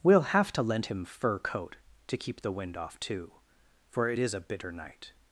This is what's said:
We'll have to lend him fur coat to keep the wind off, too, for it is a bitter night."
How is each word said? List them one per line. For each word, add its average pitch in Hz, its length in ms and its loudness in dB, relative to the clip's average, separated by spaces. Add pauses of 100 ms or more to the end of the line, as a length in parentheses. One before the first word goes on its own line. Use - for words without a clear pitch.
We'll 185 180 10
have 190 320 2
to 135 100 2
lend 110 240 0
him 95 200 -4
fur 104 340 0
coat - 380 -6 (300)
to 127 100 -4
keep - 240 -8
the 107 100 -2
wind 92 260 -6
off, 82 220 -10
too, 90 340 -8 (580)
for 117 180 0
it 120 100 -2
is 120 160 0
a 98 60 -6
bitter 90 320 -8
night." 78 420 -14 (180)